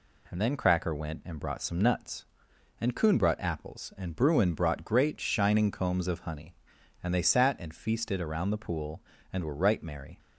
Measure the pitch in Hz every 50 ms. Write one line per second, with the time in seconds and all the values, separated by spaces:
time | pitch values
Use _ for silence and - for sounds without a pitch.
0 | _ _ _ _ _ - - 87 104 120 147 - - 95 85 82 - 87 78 73
1 | 76 76 78 71 - - 82 73 - 76 69 - - - 85 87 101 120 - -
2 | - - - - - _ _ _ _ _ _ _ _ _ _ _ 110 123 127 -
3 | - 220 190 113 95 85 78 - - 87 82 - - - - - - - - -
4 | 95 87 80 - 120 151 170 135 98 90 82 - 87 82 80 - 82 - 107 123
5 | 143 156 - - - - - - 101 104 107 107 107 104 - - 92 90 90 92
6 | 87 90 87 - - 82 80 73 - - - _ _ _ - _ - _ _ _
7 | - 90 90 90 85 - - 123 127 139 139 - 87 80 - - - 110 110 113
8 | - - 98 90 87 78 78 80 90 98 107 101 - - 85 78 76 76 78 80
9 | _ - - - - - - 92 85 78 71 73 87 104 110 - - 82 73 71
10 | 69 69 82 _ _ _ _